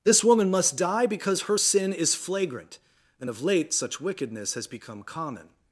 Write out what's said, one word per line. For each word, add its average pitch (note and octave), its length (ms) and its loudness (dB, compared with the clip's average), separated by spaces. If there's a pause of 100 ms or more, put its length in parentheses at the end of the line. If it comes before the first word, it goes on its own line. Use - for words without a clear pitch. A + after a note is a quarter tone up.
This G#3+ 200 6
woman A3 260 6
must F#3 280 2
die F#3+ 280 2
because G3 380 -2
her G#3 160 0
sin F#3+ 340 2
is E3 240 0
flagrant, E3 640 -6 (400)
and B2+ 100 -8
of A2+ 140 -8
late E3 320 2
such - 260 -4
wickedness B2 540 -6
has A#2+ 140 -6
become G#2+ 360 -14
common. A#2+ 460 -10 (220)